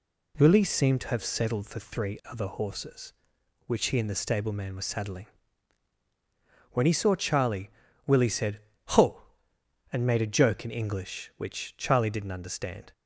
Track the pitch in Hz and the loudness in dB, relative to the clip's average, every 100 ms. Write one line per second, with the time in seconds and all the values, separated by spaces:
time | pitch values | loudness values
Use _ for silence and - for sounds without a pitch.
0 | _ _ _ - 147 208 196 - 135 131 | _ _ _ 6 8 8 4 2 2 2
1 | - 120 - - 113 110 104 110 - - | 0 -4 -4 -2 -2 -2 -6 -10 -8 -6
2 | 101 107 - 113 98 - 104 - - - | -4 -6 -12 -6 -6 -4 -6 -4 -12 -14
3 | - _ _ _ _ _ - 117 - 127 | -20 _ _ _ _ _ -6 -4 0 0
4 | 107 98 - 110 107 104 98 95 - - | -2 -4 -2 -2 -2 -4 -6 -8 -6 -6
5 | 104 92 104 _ _ _ _ _ _ _ | -6 -8 -14 _ _ _ _ _ _ _
6 | _ _ _ _ _ _ _ 120 139 165 | _ _ _ _ _ _ _ 0 2 4
7 | 214 190 - 147 127 101 101 _ _ _ | 2 0 0 2 2 -2 -8 _ _ _
8 | - 135 123 - 107 101 _ _ - - | 2 4 4 0 -4 -4 _ _ 2 4
9 | 131 - - _ _ _ _ _ _ 123 | 4 0 -20 _ _ _ _ _ _ -2
10 | 123 117 110 - 127 - 117 117 107 101 | 0 0 0 4 4 4 -6 -6 -4 -4
11 | 95 - - _ 104 - - _ - 131 | -6 -12 -14 _ -8 -8 -14 _ 2 2
12 | 110 104 98 92 87 - 95 92 - _ | 2 -2 -6 -8 -8 -8 -8 -8 -16 _